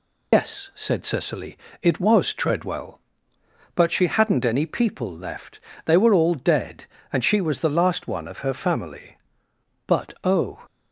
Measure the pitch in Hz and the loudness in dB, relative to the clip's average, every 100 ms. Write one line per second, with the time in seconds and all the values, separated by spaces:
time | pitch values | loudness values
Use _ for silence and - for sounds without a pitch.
0 | _ _ _ 220 - - - - - 110 | _ _ _ 0 0 -12 -14 -12 -4 -2
1 | - 101 - 101 80 - - - 175 160 | -2 -4 -4 -8 -10 -14 -20 -2 0 2
2 | 190 226 - - 165 95 95 78 80 - | 4 4 2 -4 -2 -2 -4 -6 -8 -18
3 | _ _ _ _ _ _ _ - 170 - | _ _ _ _ _ _ _ 0 0 2
4 | 175 - 220 147 117 123 160 - 202 - | 0 2 2 2 2 0 -2 -2 -2 -2
5 | 110 85 90 80 - - - - - 170 | -8 -6 -8 -10 -14 -20 -20 -10 2 4
6 | 226 190 165 156 - 147 78 - - - | 6 4 2 2 2 2 0 -14 -20 -20
7 | _ 135 - 208 165 147 156 151 180 170 | _ -2 0 0 0 0 0 2 2 0
8 | - 90 80 - 135 127 180 147 82 73 | -4 -6 -6 -6 -6 -2 -2 -2 -4 -12
9 | - _ _ _ _ _ _ _ - 160 | -18 _ _ _ _ _ _ _ -2 -2
10 | - - 180 190 107 71 - _ _ | -2 -4 0 0 0 -8 -20 _ _